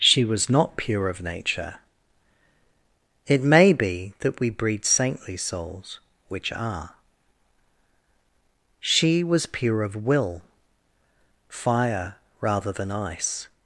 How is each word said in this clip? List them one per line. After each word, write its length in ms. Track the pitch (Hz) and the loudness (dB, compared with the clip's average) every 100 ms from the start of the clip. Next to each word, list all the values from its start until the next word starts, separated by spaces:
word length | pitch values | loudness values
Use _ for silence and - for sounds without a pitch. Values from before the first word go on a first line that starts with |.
She 220 | - 131 | 4 2
was 240 | 113 107 - | 2 0 2
not 280 | 131 - - | 2 2 -2
pure 320 | - 104 95 | -4 -2 -2
of 120 | 87 | -4
nature: 540 | 87 85 - - 82 - _ _ _ _ _ _ _ _ _ _ _ _ _ _ - | -8 -6 -6 -4 -8 -12 _ _ _ _ _ _ _ _ _ _ _ _ _ _ 0
it 160 | 143 | 2
may 280 | 135 156 196 | 6 8 8
be 440 | 151 98 90 92 - | 6 0 -2 -10 -4
that 180 | 135 - | -4 0
we 100 | 120 | -4
breed 340 | 110 110 104 | 0 -2 -2
saintly 540 | - - 131 - - 92 | 0 2 0 -4 -10 -8
souls 640 | - 90 82 90 - - _ _ _ | -6 -6 -8 -10 -14 -18 _ _ _
which 240 | 95 - | -8 -6
are: 440 | - 113 90 78 - _ _ _ _ _ _ _ _ _ _ _ _ _ _ _ _ _ _ | -6 -4 -6 -10 -18 _ _ _ _ _ _ _ _ _ _ _ _ _ _ _ _ _ _
she 440 | - - 165 170 | -2 2 4 2
was 220 | 170 170 | 2 0
pure 380 | - - 117 110 | 0 -2 0 0
of 120 | 104 | -2
will: 460 | 107 107 143 101 87 - _ _ _ _ _ _ _ _ _ _ | -4 2 2 2 -6 -16 _ _ _ _ _ _ _ _ _ _
fire 680 | - 123 120 123 101 92 - _ _ | -4 0 2 2 -2 -6 -12 _ _
rather 300 | 110 101 101 | -2 0 -2
than 200 | 95 98 | -6 -6
ice. 560 | 104 98 80 - - - _ | -4 -6 -6 -6 -8 -14 _